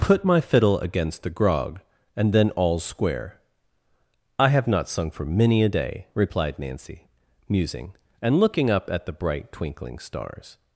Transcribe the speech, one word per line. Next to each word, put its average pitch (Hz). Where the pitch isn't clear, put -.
"Put 196
my 175
fiddle 107
against 82
the 92
grog, 80
and 104
then 107
all's 85
square." 76
"I 135
have 135
not 87
sung 80
for -
many 110
a 107
day," 76
replied 85
Nancy, 67
musing, 87
and 127
looking 165
up 98
at 87
the -
bright 78
twinkling 69
stars. -